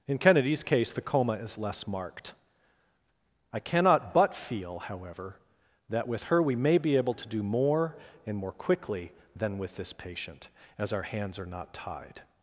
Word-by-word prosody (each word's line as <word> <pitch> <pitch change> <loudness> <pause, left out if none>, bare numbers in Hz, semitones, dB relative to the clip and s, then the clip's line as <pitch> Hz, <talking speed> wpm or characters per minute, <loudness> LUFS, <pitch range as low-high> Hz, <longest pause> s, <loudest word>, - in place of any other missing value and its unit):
In 140 0 0
Kennedy's 150 -2 +6
case 115 - +2
the - - -5
coma 125 -5 +2
is 110 0 -6
less 105 -1 -4
marked. 95 -3 -8 1.2
I - - -3
cannot 175 +2 +4
but 180 +3 +6
feel, 90 -7 -7
however, 90 0 -11 0.5
that 115 +3 -2
with 115 -3 -4
her 170 0 +5
we 140 -6 +2
may 145 +8 +5
be 155 -5 +3
able 125 -2 +1
to 105 - -10
do 110 -1 -3
more 145 +10 +1 0.3
and 105 -1 -4
more 95 -1 -6
quickly 90 - -2 0.2
than 105 -3 -3
with 95 -1 -7
this 95 -2 -7
patient, 90 -1 -10 0.3
as - - -3
our - - -2
hands 100 -3 -6
are 95 - -8
not 90 0 -11
tied. - - -11
110 Hz, 175 wpm, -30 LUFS, 95-140 Hz, 1.2 s, Kennedy's